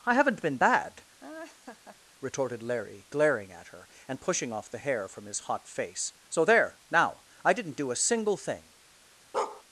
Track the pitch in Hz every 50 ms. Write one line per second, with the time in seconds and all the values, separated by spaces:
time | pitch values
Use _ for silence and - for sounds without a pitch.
0 | - 240 240 262 294 285 214 - - 156 139 120 180 220 254 - - - - -
1 | - _ - - 269 277 311 320 330 302 - - _ - 214 _ _ 208 202 _
2 | - - - _ 135 127 - - 135 120 123 110 113 117 123 117 101 104 101 101
3 | - - - 143 151 156 135 110 101 95 90 85 87 - - 87 - - - -
4 | - - 131 135 - - 175 - 156 123 113 107 - - - 110 - 143 131 110
5 | 95 95 - 110 104 101 101 - - - 117 101 - - - - 117 - 92 -
6 | - - - _ - - - 170 160 185 226 220 139 90 - - - _ 151 170
7 | 156 98 - - _ _ - - - 160 190 226 208 160 120 - 143 127 120 -
8 | - - 233 226 214 214 196 - - - 117 85 - - - _ - - - _
9 | - - - - - - - - 403 - - - - _